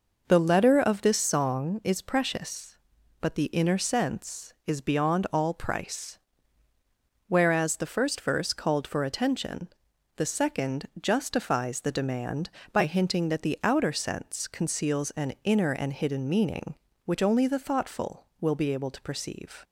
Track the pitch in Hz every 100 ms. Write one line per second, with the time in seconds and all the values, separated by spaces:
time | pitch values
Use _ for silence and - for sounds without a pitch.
0 | _ _ _ 175 165 175 247 277 214 202
1 | 214 214 - 151 135 131 147 208 190 185
2 | - 262 254 - - - - _ _ _
3 | _ _ 160 - 147 - 165 185 - 247
4 | 175 113 - - - _ - 143 143 147
5 | 151 175 190 156 160 170 - - - -
6 | - - _ _ _ _ _ _ _ _
7 | _ _ _ 180 170 160 160 - 160 -
8 | 277 - - 143 175 - 165 147 139 151
9 | 139 - 262 262 - - 175 _ _ _
10 | _ - 156 - 294 - 135 135 - -
11 | - 240 - 254 - 131 123 120 147 139
12 | 135 127 123 135 175 - - 214 151 185
13 | 185 180 165 156 156 - 196 285 208 -
14 | - - - - - - 165 - 151 143
15 | 143 - 139 - 196 214 165 135 139 139
16 | 147 139 131 196 190 - - - _ _
17 | - 175 196 233 262 269 - 269 - -
18 | - - _ _ 160 147 147 135 135 -
19 | - 139 - - - - -